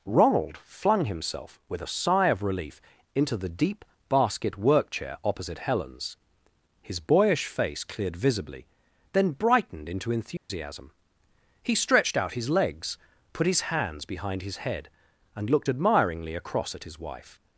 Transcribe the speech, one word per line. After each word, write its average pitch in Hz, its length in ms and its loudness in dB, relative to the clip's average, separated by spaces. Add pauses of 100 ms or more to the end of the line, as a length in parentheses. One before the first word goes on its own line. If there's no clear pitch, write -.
Ronald 107 520 4
flung 196 480 0
himself, 80 640 -6
with 87 120 -4
a - 120 -6
sigh 185 360 4
of 107 120 2
relief, 92 400 -4 (320)
into 135 240 2
the 92 120 -4
deep 147 360 -2 (240)
basket 117 480 2
work 127 320 4
chair 67 340 -8
opposite 90 360 -2
Helen's. 71 580 -4 (640)
His 87 180 -8
boyish 180 460 4
face 78 380 -4
cleared 90 340 -4
visibly; 90 480 -2 (480)
then 196 160 4
brightened 156 580 0
into 92 240 -4
enthusiasm. 80 800 -6 (680)
He 233 140 0
stretched - 420 2
out 95 160 -2
his 120 160 -4
legs, 127 480 -2 (340)
put - 140 -2
his 180 240 0
hands 90 360 -4
behind 95 360 -4
his 95 240 -8
head, 92 240 -6 (460)
and 107 160 -2
looked 143 180 4
admiringly 120 680 2
across - 420 -4
at - 100 -12
his 78 120 -12
wife. 76 400 -12 (220)